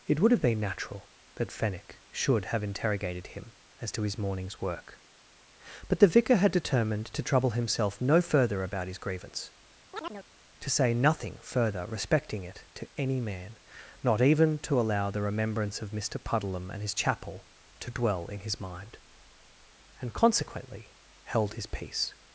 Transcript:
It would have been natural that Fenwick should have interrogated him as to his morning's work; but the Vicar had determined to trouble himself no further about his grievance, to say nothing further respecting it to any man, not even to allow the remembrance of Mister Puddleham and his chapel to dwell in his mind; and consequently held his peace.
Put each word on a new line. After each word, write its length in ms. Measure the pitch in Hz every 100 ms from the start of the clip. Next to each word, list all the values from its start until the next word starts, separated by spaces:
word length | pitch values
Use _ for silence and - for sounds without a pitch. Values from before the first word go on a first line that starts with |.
It 140 | - 147
would 120 | 214
have 100 | 208
been 180 | 131 110
natural 480 | 104 92 - 101 - - -
that 160 | - 120
Fenwick 500 | - 110 90 - - -
should 360 | - - 117
have 180 | 92 113
interrogated 640 | 104 98 110 101 92 90 -
him 260 | - 117 - - -
as 120 | 117
to 100 | -
his 160 | 104 98
morning's 420 | 98 95 92 -
work; 400 | 95 82 - - - - - - - - - - -
but 120 | 180
the 80 | 190
Vicar 300 | 233 233 214
had 140 | 190
determined 540 | 170 - 127 107 107 107
to 100 | -
trouble 280 | - 135 127
himself 500 | 113 117 - 104 -
no 220 | 127 165
further 420 | - 147 120 98
about 240 | 95 98 92
his 100 | 92
grievance, 540 | 101 92 - - - - - - - 392 320 208 - - - -
to 100 | -
say 240 | - 123
nothing 440 | 117 139 160 104 85
further 440 | - 127 113 98 98
respecting 560 | 110 - 151 - 104
it 220 | 87 - -
to 140 | - - -
any 240 | 135 131
man, 380 | 113 95 92 113 - - - -
not 200 | 127 107
even 360 | 131 151 160 151
to 200 | - 135
allow 300 | 110 104 101
the 100 | 101
remembrance 600 | 104 107 110 107 104 -
of 100 | 104
Mister 260 | 107 - -
Puddleham 520 | - 113 101 92 90
and 100 | 98
his 140 | 104
chapel 500 | - - - - 90 - - - -
to 100 | -
dwell 360 | 123 120 92 85
in 120 | 101
his 180 | 98 -
mind; 400 | 92 87 98 - - - - - - - - - - -
and 140 | 123
consequently 800 | - 233 - - - - 107 - - - -
held 320 | - 117 104 110
his 100 | -
peace. 480 | - - - - - -